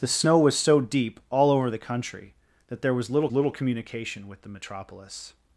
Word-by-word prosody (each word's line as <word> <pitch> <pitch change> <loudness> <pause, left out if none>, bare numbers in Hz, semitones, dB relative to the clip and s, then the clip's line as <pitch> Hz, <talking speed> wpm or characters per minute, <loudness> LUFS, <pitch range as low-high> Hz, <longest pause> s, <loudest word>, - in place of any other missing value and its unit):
The 130 - -2
snow 160 +7 +4
was 140 -3 +4
so 150 0 +4
deep 120 -1 -3
all 140 +2 +4
over 130 -3 +1
the 110 - -6
country 120 +2 -9 0.4
that 120 - -12
there 130 -2 0
was 120 -1 -4
little 150 +2 +1
little 140 +2 +1
communication 115 -6 -7
with 100 -1 -20
the - - -21
metropolis. 95 0 -15
125 Hz, 195 wpm, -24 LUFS, 110-140 Hz, 0.4 s, snow